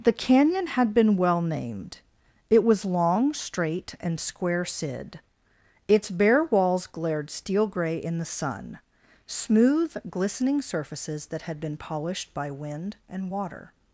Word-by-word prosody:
The 235 - +5
canyon 295 - +4
had 250 -9 +1
been 220 -3 +6
well 175 -2 +2
named. 120 - -6 0.5
It 225 -1 +7
was 220 -4 +3
long, 180 - +2
straight 175 - -4
and 165 -2 -4
square 175 +1 -2
sid; 155 -6 -6 0.7
its 210 +1 +4
bare 210 - +5
walls 185 - +2
glared 155 -3 -4
steel 205 +5 0
gray 170 -4 -3
in 165 +1 -5
the 165 - -4
sun, - - -5 0.5
smooth, 265 +8 +3
glistening 255 +10 -1
surfaces 150 - -5
that 160 0 -8
had 165 -3 -8
been 155 -2 -7
polished 160 +4 -6
by 145 0 -5
wind 150 +8 -9
and 190 0 -7
water. 195 -2 -8
180 Hz, 140 wpm, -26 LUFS, 160-220 Hz, 0.7 s, It